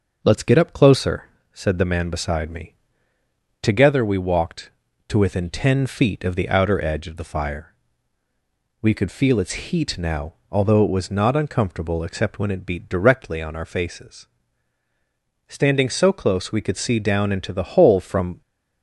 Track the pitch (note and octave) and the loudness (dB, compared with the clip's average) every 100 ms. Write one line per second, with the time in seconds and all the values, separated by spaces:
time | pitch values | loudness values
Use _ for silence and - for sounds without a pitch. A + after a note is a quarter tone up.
0 | _ _ - A2 - A#2+ E3+ - C#3 C3 | _ _ 0 0 4 2 2 6 6 6
1 | - D#2+ - _ _ - G#2+ F2+ F2+ F2 | 2 -6 -10 _ _ -4 -2 0 0 0
2 | E2+ - - E2 D#2 E2 D#2 _ _ _ | -2 -6 -4 -4 -4 -10 -16 _ _ _
3 | _ _ _ _ _ _ - G#2 C#3+ C#3 | _ _ _ _ _ _ -2 4 4 4
4 | A2 G2 F2+ F2 - - - _ _ _ | 0 -2 0 -2 -2 -8 -20 _ _ _
5 | _ G#2+ G2 F#2+ F2 - C3+ C3+ C3 - | _ 0 2 0 -6 -2 0 2 -2 0
6 | A#2 - F#2+ F2 F2+ F#2+ F#2+ F#2+ D#2 D#2 | -2 0 -4 -4 0 0 2 0 -2 -6
7 | E2+ D#2+ E2 D#2 D2+ C#2+ - _ _ _ | -8 -14 -8 -6 -6 -8 -14 _ _ _
8 | _ _ _ _ _ _ _ _ A2 G2+ | _ _ _ _ _ _ _ _ -2 0
9 | F#2+ - C3+ A2+ F2+ - - F3 D3 - | -4 0 0 2 -2 -8 -6 -4 -4 -6
10 | E2+ D#2 D#2 _ _ G2+ G2+ G#2+ G2 F#2 | -4 -6 -8 _ _ -2 2 4 4 0
11 | F2+ F#2+ G#2+ C#3+ D3 - G2+ - E2 E2 | -4 -2 0 0 -2 -2 -2 -4 -6 -6
12 | E2+ - G#2+ - G2+ F#2 F#2 F2 - F#2 | -6 -4 -6 -4 -6 -6 -6 -8 -6 2
13 | G#2+ C3 - D#2+ D#2+ D#2+ E2 F#2 F2 - | 2 2 -4 -8 -8 -10 -8 -6 -6 -8
14 | - - - _ _ _ _ _ _ _ | -20 -20 -20 _ _ _ _ _ _ _
15 | _ _ _ _ _ - C#3+ C#3 C3 - | _ _ _ _ _ 0 2 2 0 2
16 | F#3 G3 A#2 F#2 - G#2+ - G2 - A#2 | 2 2 0 0 -2 -4 -4 -6 -2 -2
17 | G#2 G2+ G2+ G2 - F#2+ G#2 - D#3 F#2+ | 0 0 0 -2 -4 -8 0 4 6 6
18 | - G2 F2+ E2+ _ _ _ _ | 0 -4 -4 -8 _ _ _ _